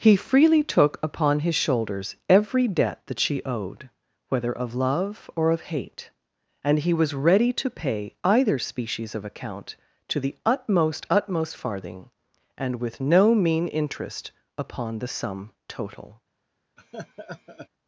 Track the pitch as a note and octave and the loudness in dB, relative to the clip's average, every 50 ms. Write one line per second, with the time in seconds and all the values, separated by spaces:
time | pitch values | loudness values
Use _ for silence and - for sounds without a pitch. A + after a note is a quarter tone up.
0 | - A3 G#3 F3+ - - - C4+ D4+ D#4+ D#4+ D#4 D4 - - F3+ D3 D3+ - - | 8 6 6 6 2 2 4 6 6 6 6 4 2 2 4 4 4 4 2 -4
1 | - D3 - - D#3 C#3+ D3 D3 D3 E3+ D#3+ - - - C3 A#2 A2+ G#2 G2+ G2 | -6 -6 -2 0 2 2 2 2 0 -2 -2 -2 0 0 0 0 0 -2 -4 -6
2 | F#2+ - - _ _ - F3 G#3 G#3+ - - B3+ B3+ A3+ F3 D3+ A#2+ G#2 - _ | -6 -8 -12 _ _ 4 4 4 4 2 0 0 0 2 2 2 0 0 -2 _
3 | _ - C3 - - - D3 - - C3+ B2 A2 G2+ F2 - - C#3 C3 _ _ | _ -10 -6 -4 -2 -2 -2 -4 -2 -4 -4 -4 -4 -6 -8 -12 -16 -20 _ _
4 | _ _ _ _ _ _ C3+ B2 A2 A#2+ A#2+ - B2 A#2 A#2 B2 C3 C3 C#3 E3 | _ _ _ _ _ _ -4 -2 -2 -4 -4 -4 -6 -4 -2 -2 0 0 0 0
5 | F#3+ G3+ G#3 - - - _ E3 D#3+ E3 E3 E3 - - E3 C3 - - _ - | -2 -4 -6 -12 -16 -10 _ 0 2 2 2 0 -2 -6 -6 -6 -6 -6 _ -18
6 | - - _ _ _ _ _ _ _ _ _ _ - C#3+ D3+ D3+ D3 F3 E3+ D#3+ | -20 -20 _ _ _ _ _ _ _ _ _ _ 0 2 2 2 2 0 2 2
7 | D#3+ D3 D3+ C3+ C#3 E3 F#3 G#3+ A#3+ A#3+ B3 - - B3 _ - - C#3+ A2+ G#2+ | 0 0 0 0 2 4 4 4 4 0 0 -2 -6 -6 _ -4 -4 -4 -2 -2
8 | G#2 G#2 _ _ - F3+ G#3 B3 C4+ A#3 D3+ B2 - - - - A#2 A2+ - - | -6 -10 _ _ 2 2 4 4 4 2 0 0 -2 -6 -6 -6 -6 -6 -6 -6
9 | A2+ G#2+ - A2 G2 G#2 _ - - A2+ F#2+ G2+ - - - _ _ _ _ _ | -8 -6 -6 -8 -8 -8 _ -8 -8 -8 -8 -8 -10 -14 -18 _ _ _ _ _
10 | _ - - D3 B2+ C#3 - _ _ A3 B3+ C4+ _ - G3 F3 D#3+ D#3 D3+ - | _ -6 -4 -2 -2 -4 -6 _ _ 0 0 0 _ 0 2 2 2 2 -2 -6
11 | - _ F3 G3 - - F#3 E3 D#3+ - - - - A#2 G#2 G2 F#2+ F2 F#2+ F#2 | -4 _ 0 0 0 0 -2 -2 -2 -4 -6 -8 -6 -4 -4 -4 -6 -10 -12 -12
12 | - - _ _ _ _ _ _ _ _ _ - C3 B2+ B2 A#2 A#2+ A#2 - - | -16 -20 _ _ _ _ _ _ _ _ _ -6 -4 -4 -2 -2 -4 -6 -4 -4
13 | C3+ C#3 E3 F#3 G3+ A3 A#3 A3 F3+ E3 D#3+ D#3+ E3+ - - D#3 D3+ C#3+ - - | 0 4 6 6 6 6 4 4 4 2 2 0 0 -2 -2 -2 -2 -2 -4 -8
14 | - - - - - - _ _ _ _ _ - C#3 - - - A#2+ A2+ A2+ A2 | -8 -8 -8 -12 -14 -16 _ _ _ _ _ -8 -8 -6 -6 -6 -4 -4 -4 -6
15 | A2+ B2 - - - G#2+ G2 G2 G2+ A2 _ _ _ - - - A2 G2 - - | -6 -6 -6 -6 -6 -4 -6 -6 -8 -12 _ _ _ -14 -8 -8 -8 -8 -8 -14
16 | - - A2 _ _ _ _ _ _ _ _ _ _ _ _ _ _ _ - A#3 | -18 -18 -20 _ _ _ _ _ _ _ _ _ _ _ _ _ _ _ -14 -14
17 | E3+ _ _ - - - F3 - _ - - - - _ _ _ _ | -14 _ _ -18 -16 -16 -16 -18 _ -20 -20 -20 -20 _ _ _ _